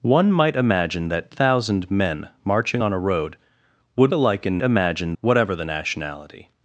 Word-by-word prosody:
One 165 +12 +4
might 155 -4 +3
imagine 90 -9 0
that 85 0 -4
thousand 115 -8 +1
men 95 -6 -1 0.2
marching 110 +3 0
on 105 -2 0
a 95 - -2
road 95 +1 -2 0.6
would 130 +5 +5
alike 125 - +1
in 90 -2 -1
imagine 90 -8 0
whatever 115 -4 +2
the 85 -2 -7
nationality. 75 -1 -7
100 Hz, 155 wpm, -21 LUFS, 85-125 Hz, 0.6 s, would